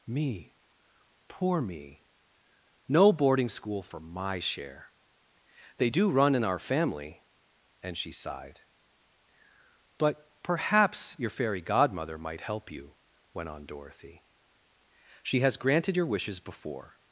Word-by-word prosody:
"Me? 125 Hz, -, -4 dB, 0.7 s
Poor 185 Hz, -2 st, -1 dB
me! 75 Hz, -, -10 dB, 0.8 s
No 190 Hz, +9 st, +8 dB
boarding 135 Hz, -5 st, +3 dB
school 105 Hz, -3 st, -4 dB
for 95 Hz, +2 st, -14 dB
my 90 Hz, +4 st, -6 dB
share. 70 Hz, -5 st, -4 dB, 0.9 s
They 125 Hz, -, +3 dB
do 185 Hz, -, +3 dB
run 140 Hz, -4 st, +5 dB
in 125 Hz, -, +2 dB
our 95 Hz, -4 st, 0 dB
family," 75 Hz, -1 st, -2 dB, 0.6 s
and -, -, -7 dB
she -, -, -4 dB
sighed. -, -, -7 dB, 1.4 s
"But 150 Hz, 0 st, -2 dB
perhaps 195 Hz, +4 st, +3 dB
your 120 Hz, -3 st, -2 dB
fairy 105 Hz, -5 st, -2 dB
godmother 80 Hz, -1 st, +1 dB
might 80 Hz, 0 st, -9 dB
help 105 Hz, 0 st, -7 dB
you," 70 Hz, +1 st, -14 dB, 0.4 s
went 85 Hz, -1 st, -8 dB
on 75 Hz, -1 st, -13 dB
Dorothy. 70 Hz, 0 st, -16 dB, 1.0 s
"She 130 Hz, -, +1 dB
has 135 Hz, -1 st, +3 dB
granted 165 Hz, +8 st, +2 dB
your 175 Hz, -1 st, +3 dB
wishes 100 Hz, -, -3 dB
before." -, -, -13 dB
115 Hz, 125 wpm, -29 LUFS, -, 1.4 s, No